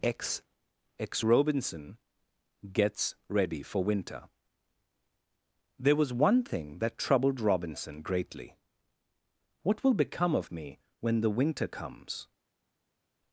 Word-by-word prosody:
X 120 -1 0 0.6
X - - -3
ROBINSON 120 - +2 0.7
GETS 105 +1 +2
READY 90 -7 0
FOR 95 +5 -2
WINTER 100 -2 -3 1.5
There 145 +3 +5
was 145 -5 +1
one 175 - +5
thing 75 - -7
that 115 0 -2
troubled 135 -2 +2
Robinson 85 -6 -1
greatly. 90 +1 -5 1.1
"What 210 - 0
will 265 -2 +5
become 175 -2 +1
of - - -2
me 75 -5 -9 0.2
when 115 -1 +1
the 110 -1 +2
winter 135 +9 0
comes - - -8
115 Hz, 110 wpm, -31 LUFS, 90-140 Hz, 1.5 s, There